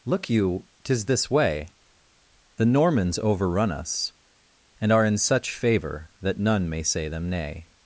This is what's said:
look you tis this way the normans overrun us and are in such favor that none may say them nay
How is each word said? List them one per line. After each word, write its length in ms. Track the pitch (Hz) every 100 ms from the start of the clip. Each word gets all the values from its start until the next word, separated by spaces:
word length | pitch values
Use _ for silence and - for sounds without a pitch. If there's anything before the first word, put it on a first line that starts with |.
look 280 | 123 196 -
you 340 | 113 95 90 - _
tis 220 | - 127
this 240 | 101 127 -
way 380 | 139 120 76 73 _ _ _ _ _ _ _ _ -
the 80 |
normans 540 | 113 135 170 135 90 -
overrun 520 | 107 98 95 90 110
us 420 | 71 - - - _ _ _ _ _ _ _
and 120 | 107
are 140 | 110
in 140 | 110 104
such 340 | - 131 -
favor 560 | - 120 110 78 78 78 _
that 180 | 92 -
none 280 | 104 107 85
may 140 | 80
say 260 | 80 85 78
them 220 | 80 87
nay 380 | 90 76 80 - _